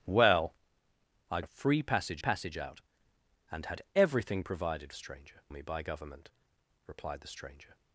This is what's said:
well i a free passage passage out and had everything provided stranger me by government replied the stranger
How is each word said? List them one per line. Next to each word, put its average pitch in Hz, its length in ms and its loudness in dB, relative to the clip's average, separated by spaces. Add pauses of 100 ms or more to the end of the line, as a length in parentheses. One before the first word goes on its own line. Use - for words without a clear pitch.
well 92 500 6 (720)
i 87 120 -2
a 92 60 -10
free 147 340 2
passage 95 420 -2
passage 90 400 -2
out 71 240 -8 (720)
and 80 140 -8
had - 180 -8 (120)
everything 127 480 4
provided 80 500 -4
stranger - 580 -16
me 71 100 -12
by 78 220 -6
government 76 460 -10 (580)
replied - 340 -8
the - 60 -18
stranger - 500 -16 (180)